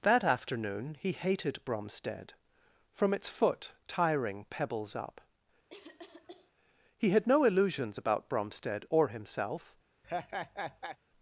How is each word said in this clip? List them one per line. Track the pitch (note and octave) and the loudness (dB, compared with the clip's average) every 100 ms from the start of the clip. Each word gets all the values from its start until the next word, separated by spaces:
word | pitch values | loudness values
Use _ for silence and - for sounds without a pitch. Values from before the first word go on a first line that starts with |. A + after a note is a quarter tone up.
That | G3+ A#3+ | 4 4
afternoon | F#3 B2 - A#2+ G#2+ G2+ C3+ D3 | 4 2 0 -4 -2 -4 -6 -4
he | F#3+ | -4
hated | - F#3 G3 D3+ - | -2 -2 0 -2 -6
Bromstead, | - A2 G#2 - A#2+ G2+ G2 - _ _ _ _ _ | -4 -4 -4 -8 -8 -8 -14 -20 _ _ _ _ _
from | - G3 | 0 0
its | G3 - | 2 -6
foot | - G3+ - - _ - | 2 2 2 -10 _ -10
tiring | - E3+ D3+ A2+ G2+ - | 0 2 2 -2 -6 -10
pebbles | - C#3+ A#2 G#2 | -6 -4 -4 -6
up. | A#2 - - _ _ _ _ _ - D#4 - E4+ D#4+ - - _ _ _ _ _ _ | -8 -10 -12 _ _ _ _ _ -20 -20 -20 -20 -20 -20 -20 _ _ _ _ _ _
He | G#3+ | 4
had | G#3 A3+ | 4 6
no | C#4+ | 6
illusions | B3+ F#3 G3 D#3 A2+ - | 6 6 2 0 -4 -2
about | A2+ G#2 - | 0 0 0
Bromstead | A#2+ G#2 - B2 G#2 - | -2 -2 -6 -4 -6 2
or | D#3+ C#3 | 2 2
himself. | A2+ G#2 - G#2 D#3 - _ _ _ - F3 - G3 E3 - F3+ - E3+ D3 _ _ | -2 -8 -4 -4 -6 -12 _ _ _ -8 -8 -6 -8 -8 -8 -10 -8 -14 -14 _ _